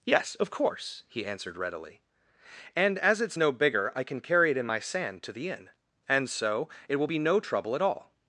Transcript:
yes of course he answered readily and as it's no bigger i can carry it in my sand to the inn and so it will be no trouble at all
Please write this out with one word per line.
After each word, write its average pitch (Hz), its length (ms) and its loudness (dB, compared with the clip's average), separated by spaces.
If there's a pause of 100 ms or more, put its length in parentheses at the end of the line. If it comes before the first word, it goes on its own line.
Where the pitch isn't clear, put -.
yes - 300 2
of - 140 0
course - 580 -4
he 107 180 -6
answered 92 320 -8
readily 85 440 -6 (760)
and 190 240 2
as 202 220 4
it's 208 160 -4
no 156 160 4
bigger 120 440 2
i 131 80 -2
can 127 180 -6
carry 170 300 4
it 131 60 0
in 123 100 -2
my 113 140 0
sand 107 440 -6
to - 80 -10
the 135 180 -8
inn 98 200 -12 (380)
and 135 220 2
so 113 400 -2 (180)
it 143 100 0
will 147 100 2
be 156 140 -2
no 170 220 2
trouble 107 340 -2
at 156 60 -2
all - 340 0 (140)